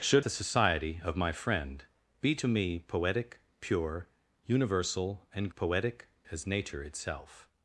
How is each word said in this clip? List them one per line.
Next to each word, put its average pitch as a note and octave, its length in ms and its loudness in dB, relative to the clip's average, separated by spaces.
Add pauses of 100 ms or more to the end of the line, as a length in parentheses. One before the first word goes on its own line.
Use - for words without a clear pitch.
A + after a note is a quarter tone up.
Should C#3 240 6
the B2+ 80 -2
society E2+ 720 2
of E2 140 -2
my E2+ 160 2
friend C#2+ 500 -2 (380)
be D3+ 140 2
to C#3 120 -2
me F#2 340 2
poetic, F#2+ 600 -2 (200)
pure, E2+ 460 -2 (380)
universal F#2+ 880 0
and F#2+ 180 -4
poetic F#2+ 600 -2 (220)
as E2 160 -8
nature F#2+ 340 -4
itself? - 680 -10 (140)